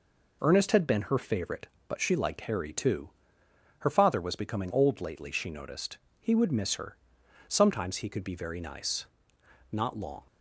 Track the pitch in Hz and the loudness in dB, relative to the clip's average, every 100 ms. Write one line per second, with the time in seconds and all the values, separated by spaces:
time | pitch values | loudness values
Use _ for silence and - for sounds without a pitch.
0 | _ _ _ _ 143 190 190 208 156 107 | _ _ _ _ 4 4 6 2 4 0
1 | 95 131 - 101 85 85 - _ _ - | 2 -2 0 -2 -2 -8 -12 _ _ -6
2 | - 175 80 - - 104 76 - 135 82 | 0 0 0 -4 -4 -4 -4 0 0 0
3 | 69 _ _ _ _ _ _ _ 147 - | -6 _ _ _ _ _ _ _ 2 6
4 | 196 107 87 85 104 104 92 127 139 117 | 6 4 -4 -6 -4 -4 -2 2 2 2
5 | 85 80 73 - 90 76 69 - - - | -8 -8 -8 -6 -6 -8 -10 -10 -12 -14
6 | _ _ - 226 226 117 95 - - _ | _ _ 0 2 4 2 0 -4 -8 _
7 | _ _ _ - - - 104 107 92 - | _ _ _ -20 -6 4 4 4 -6 -6
8 | 104 110 95 87 85 87 80 67 - - | -6 -6 -6 -6 -6 -6 -8 -8 -6 -8
9 | - _ _ _ _ - _ 104 117 107 | -8 _ _ _ _ -20 _ -2 -2 -4
10 | 82 71 _ _ | -8 -10 _ _